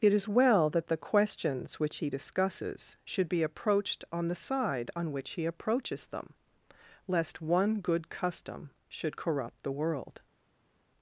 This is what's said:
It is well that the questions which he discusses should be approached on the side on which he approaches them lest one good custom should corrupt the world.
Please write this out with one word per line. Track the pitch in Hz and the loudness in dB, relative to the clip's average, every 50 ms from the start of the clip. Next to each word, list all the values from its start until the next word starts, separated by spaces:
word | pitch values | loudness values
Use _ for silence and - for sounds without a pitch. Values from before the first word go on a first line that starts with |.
It | - 208 202 | 6 6 6
is | 208 196 | 4 2
well | 214 202 240 262 262 226 185 156 156 | 2 4 6 6 8 6 6 6 4
that | 156 170 160 | 2 0 0
the | - 165 | 0 -2
questions | 160 - - - 208 214 208 - - - 156 135 135 147 143 - - | -2 0 2 4 4 4 4 0 -2 -2 0 0 0 -6 -8 -2 -2
which | 156 147 - | -2 -2 0
he | - 147 | -2 -4
discusses | 143 139 135 - - - - 190 190 - - 107 90 - - - - - _ _ | -2 -2 -4 -6 -4 0 0 0 0 0 -4 -6 -6 -6 -8 -12 -16 -16 _ _
should | - - - 180 | -6 -2 -2 0
be | 156 185 170 160 | 0 2 2 2
approached | 151 _ - - 214 202 202 196 - - _ - _ - | 0 _ -2 0 2 2 2 2 -2 -6 _ -8 _ -4
on | 170 170 170 | -2 -2 -2
the | 180 | -2
side | - - - 269 269 247 180 139 123 120 - - | -4 -4 -4 -2 -2 0 0 -2 -2 -4 -4 -4
on | 170 170 160 | -4 -4 -2
which | 139 139 - - | -2 -4 -6 -6
he | - - 160 | -6 -4 -4
approaches | 165 160 _ - 226 226 269 - - 135 - - | -4 -4 _ -2 0 0 0 -2 -4 -8 -8 -8
them | - - 90 - - - _ _ _ _ _ _ _ - _ - - - _ _ - | -10 -10 -10 -10 -12 -18 _ _ _ _ _ _ _ -20 _ -20 -20 -20 _ _ 0
lest | 180 170 160 - - - | 0 0 0 -2 -6 -8
one | 165 156 170 180 196 214 220 214 | 0 2 2 4 4 2 0 0
good | 175 - 165 170 165 _ | 0 0 0 0 0 _
custom | - - - 180 - - - - - 143 151 139 _ _ _ | -6 -4 -4 -2 -2 -4 -10 -8 -10 -10 -12 -14 _ _ _
should | _ - - - 156 - | _ -12 -6 -6 -6 -6
corrupt | - - 170 151 143 120 120 _ _ - | -2 -2 -2 -2 -2 -2 -4 _ _ -6
the | 139 139 | -6 -4
world. | 143 151 165 160 135 - - _ - _ _ _ _ _ _ _ _ _ _ _ _ _ _ _ _ | -2 -2 -2 -2 -4 -6 -10 _ -20 _ _ _ _ _ _ _ _ _ _ _ _ _ _ _ _